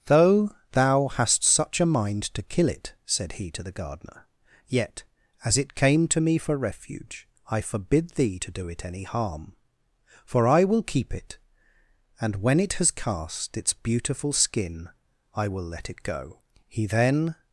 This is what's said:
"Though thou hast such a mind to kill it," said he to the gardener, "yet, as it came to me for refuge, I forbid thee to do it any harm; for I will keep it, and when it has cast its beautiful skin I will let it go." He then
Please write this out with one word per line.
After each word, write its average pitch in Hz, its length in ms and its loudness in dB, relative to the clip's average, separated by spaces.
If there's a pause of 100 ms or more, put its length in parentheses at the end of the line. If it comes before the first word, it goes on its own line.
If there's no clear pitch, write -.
"Though 190 500 6 (160)
thou 135 360 4
hast - 360 0
such - 360 2
a 175 60 4
mind 104 380 2 (100)
to - 80 -4
kill 165 280 0
it," - 240 -8 (120)
said - 280 -4
he 90 180 -10
to - 120 -12
the 92 80 -10
gardener, - 540 -12 (420)
"yet, - 360 -4 (420)
as 113 120 2
it 139 180 -4
came 151 340 4
to 160 120 2
me 160 160 2
for 151 200 -2
refuge, - 680 -10 (200)
I 110 140 -2
forbid 143 500 0
thee 101 280 -2
to 90 140 -10
do 90 180 -8
it 85 160 -10
any 92 180 -10
harm; 92 520 -6 (720)
for 120 220 2
I 156 160 6
will 214 200 2
keep - 300 -2
it, - 240 -10 (840)
and 107 160 -2
when 127 240 2
it 202 120 -2
has - 180 2
cast - 680 -6
its - 160 -4
beautiful 120 580 -2
skin 85 580 -4 (440)
I 104 160 -2
will 95 160 -6
let 82 240 -10
it - 140 -14
go." 67 400 -8 (220)
He 110 200 -4
then 131 500 0 (180)